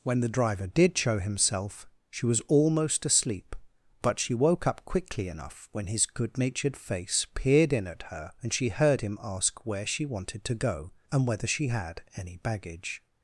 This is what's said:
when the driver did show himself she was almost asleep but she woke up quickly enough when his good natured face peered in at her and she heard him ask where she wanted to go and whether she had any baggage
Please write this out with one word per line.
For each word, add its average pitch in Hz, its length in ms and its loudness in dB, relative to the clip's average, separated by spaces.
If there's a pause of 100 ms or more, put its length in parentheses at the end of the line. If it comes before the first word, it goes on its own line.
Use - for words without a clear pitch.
when 123 180 2
the 117 80 0
driver 110 380 0
did 170 300 4
show 110 220 0
himself 98 680 -2 (220)
she - 160 -6
was 120 160 4
almost 156 640 4
asleep - 500 0 (460)
but - 180 2
she - 140 -2
woke 147 320 4
up - 200 -2
quickly - 420 -2
enough 78 440 -12
when 104 160 -6
his 107 180 0
good - 320 -4
natured 131 380 -2
face - 580 -4
peered 143 400 6
in 101 120 -2
at 85 180 -12
her - 280 -10 (100)
and 113 120 -2
she 120 160 0
heard 131 320 4
him 104 200 -4
ask - 440 -4
where 104 200 -4
she - 200 -2
wanted 107 400 -8
to 127 80 0
go 92 380 -4 (200)
and 135 160 2
whether 107 180 -2
she - 220 -2
had 95 340 -4 (140)
any 90 220 -10
baggage 90 680 -6 (200)